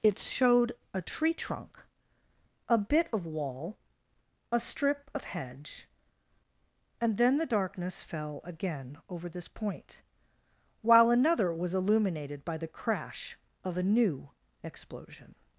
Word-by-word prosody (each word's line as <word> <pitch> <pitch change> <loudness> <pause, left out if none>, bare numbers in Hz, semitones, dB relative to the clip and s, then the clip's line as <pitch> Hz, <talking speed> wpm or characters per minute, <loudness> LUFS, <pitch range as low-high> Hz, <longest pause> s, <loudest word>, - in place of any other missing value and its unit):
It 210 -3 +5
showed 245 -1 +5 0.2
a 190 - -2
tree 320 - 0
trunk, - - -6 0.9
a 235 - +5
bit 295 +11 +2
of 200 -6 -1
wall, 155 - -5 0.7
a 235 - +3
strip 280 +3 -1
of 290 - -5
hedge, 140 -4 -8 1.1
and 225 -3 +1
then 250 +3 +5
the 325 - +1
darkness 190 - -2
fell 150 -2 -6
again 155 -6 -6
over 175 -1 -6
this 175 0 -8
point, 210 -3 -7 0.8
while 230 +1 +8
another 245 - +4
was 175 +2 -3
illuminated 185 -8 0
by 165 -2 -4
the 165 0 -6
crash 220 +7 -4 0.3
of 180 -1 -4
a 180 - 0
new 195 - +2 0.3
explosion. - - -12
190 Hz, 125 wpm, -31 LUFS, 165-235 Hz, 1.1 s, while